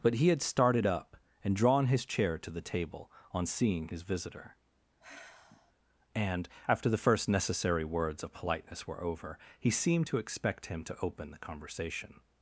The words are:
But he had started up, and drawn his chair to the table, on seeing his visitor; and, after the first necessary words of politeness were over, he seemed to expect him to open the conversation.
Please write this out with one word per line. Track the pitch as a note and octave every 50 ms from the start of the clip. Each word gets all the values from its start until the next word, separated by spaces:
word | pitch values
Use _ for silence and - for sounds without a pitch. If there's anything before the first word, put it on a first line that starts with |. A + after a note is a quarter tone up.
But | - A#2+ A#2
he | A2+ D3+ F3
had | E3+ C#3+
started | - - - - B2+ B2 A#2+ A#2+ G2+
up, | G2+ F2+ D#2 - _ - - _ _ _ _ -
and | G2+ G2
drawn | F#2+ A2+ B2 C3+ C#3 C#3
his | B2 C3+ B2 -
chair | - - - G#2+ F2 D#2+ D2+
to | - -
the | E2 E2+
table, | - - - F2+ E2+ D2+ - - - _ - - - -
on | - F2+ F2
seeing | - - - B2 A2 F#2 E2 D#2+
his | - - E2
visitor; | F2 G2 F#2+ F2 - - - C#2+ - - - _ _ _ _ _ _ _ _ _ _ - - - - - - - - - - _ _ _ _ _ _ _ _ _ _ _ _
and, | A2 G#2+ F#2+ F2+ F2 F2+ - - - - -
after | A#2+ - - A#2+
the | A2 G#2
first | - B2 A2 F#2+ - -
necessary | G2+ F#2+ - - F2+ - - F2+ F2 E2 D#2+
words | D#2 E2 E2+ E2 D#2+ D#2 - -
of | -
politeness | _ - - F2 E2 D#2+ - - F2 - -
were | - - -
over, | F2+ F2 E2 D#2+ - D#2 D#2 - - - - _
he | - B2
seemed | - - - F3 E3+ E3+ D#3+
to | - - A#2
expect | G#2+ - - - - G#2+ F#2+ - -
him | - F#2 D#2+ D#2+
to | - - -
open | - F2 - - D#2+ D2
the | D2 -
conversation. | - - D#2 D2 D2 - - - E2+ D#2+ - - - - - - _ _ _ _